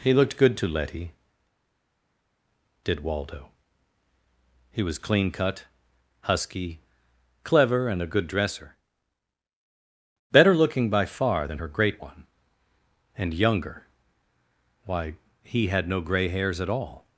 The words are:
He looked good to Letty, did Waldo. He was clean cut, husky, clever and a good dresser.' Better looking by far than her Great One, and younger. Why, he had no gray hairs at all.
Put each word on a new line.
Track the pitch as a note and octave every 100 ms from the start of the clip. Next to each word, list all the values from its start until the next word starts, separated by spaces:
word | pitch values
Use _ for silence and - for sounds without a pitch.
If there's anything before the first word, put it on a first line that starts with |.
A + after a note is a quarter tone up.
He | C3
looked | C3 C3+ -
good | C3 A2
to | F#2
Letty, | D#2 C#2+ E2 F2 _ _ _ _ _ _ _ _ _ _ _ _ _ _ _ _ _
did | - D#2
Waldo. | D#2 D#2 C#2+ C#2+ C#2 _ _ _ _ _ _ _ _ _ _ _ _
He | -
was | F#2 D#2
clean | - G#2 F#2+
cut, | - F#2+ F#2+ - _ _ _ _ _
husky, | - F#2 - G2 F2 E2 _ _ _ _ _ _
clever | - D#3+ B2 B2 B2+
and | F2+
a | E2+
good | G#2 E2
dresser.' | F#2+ G#2 - - _ _ _ _ _ _ _ _ _ _ _ _ _ _ _ _
Better | C3 F3+
looking | E3+ D#3 C3+ A2+
by | G2+
far | F#2+ - C3 F2
than | D2
her | D2+ D#2+
Great | D2+ G#2 -
One, | D2 - - _ _ _ _ _ _ _ _
and | - F2+
younger. | D#2+ A2 G2+ C2+ - _ _ _ _ _ _ _ _ _ _ -
Why, | F2+ D#2+ D#2+ _ _
he | - A#2+ G2
had | F#2+ E2+
no | F#2
gray | E2 F#2 F#2
hairs | F#2 F#2+ E2+
at | F2+
all. | A#2+ A#2 - _